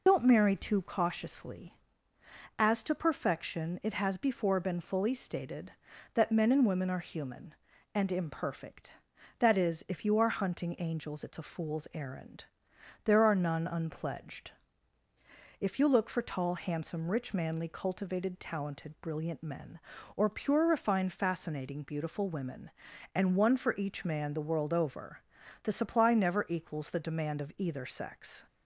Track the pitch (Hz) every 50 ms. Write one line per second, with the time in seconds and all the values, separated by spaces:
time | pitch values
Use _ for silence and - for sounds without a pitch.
0 | _ 381 392 311 226 254 240 220 208 202 196 - - - 214 196 185 - - -
1 | 175 175 - - - 160 - - - 143 104 - 185 175 - _ _ _ _ _
2 | _ _ _ _ _ - - - - - _ - 214 214 226 226 - - 302 -
3 | - 330 302 - - 208 165 - - - - 170 160 165 175 - - 220 - -
4 | 202 196 190 - - 277 240 - - 196 190 185 175 190 175 175 - - 202 185
5 | 196 233 262 - - - - 135 - 147 151 151 175 190 - _ _ - - -
6 | - - _ 233 - - 220 220 220 226 262 285 262 208 185 185 185 185 185 180
7 | - - - 165 143 127 123 147 156 156 - _ _ _ _ - _ _ _ 208
8 | 196 180 185 180 175 147 - - - 143 - - - - - - - - - -
9 | _ _ _ _ - - _ _ 247 226 214 190 180 170 160 156 - - 185 -
10 | - 208 208 214 226 226 - - 208 185 175 - 180 170 170 - 175 165 160 160
11 | - 151 147 151 - 151 - - 156 - - - 165 151 151 156 151 - - 160
12 | 143 127 135 139 - - - - - _ _ _ _ _ _ _ - - - _
13 | _ - 208 214 220 220 208 185 175 170 165 165 165 - - 165 160 160 - -
14 | - 143 127 - - - - - _ - - _ _ _ _ _ _ _ _ _
15 | _ _ _ _ _ - - - - - - _ - 190 - - 277 302 262 226
16 | 214 - - 247 226 - - 190 175 175 180 - - - 170 160 156 - - 165
17 | 160 165 196 247 - - - 180 165 160 160 165 165 165 - - - 190 185 -
18 | 202 175 190 180 175 190 180 _ - - 170 156 143 147 143 - - 156 156 _
19 | - 165 151 156 160 170 165 - - 156 143 - - - 170 165 _ - - -
20 | - - - - 208 208 214 - - - 285 302 330 339 330 - - - 196 190
21 | 185 185 - - 202 185 185 - - 170 151 139 131 139 139 147 143 - 147 147
22 | 156 165 - - 202 190 160 143 131 127 127 - - - _ _ - - - -
23 | - - _ - 190 185 185 185 208 226 262 254 - 254 - - 196 196 - -
24 | - 175 160 151 151 147 147 156 151 151 165 156 151 147 165 170 165 139 - -
25 | - - - - _ _ _ - - - - - - 220 - - 220 - - 233
26 | 226 233 240 226 196 175 175 208 202 - 175 165 - - - 151 151 - - 170
27 | 156 165 160 165 156 151 147 147 147 147 - - 196 175 143 139 127 - - -
28 | 98 - - _ - - - - - _ _ _ _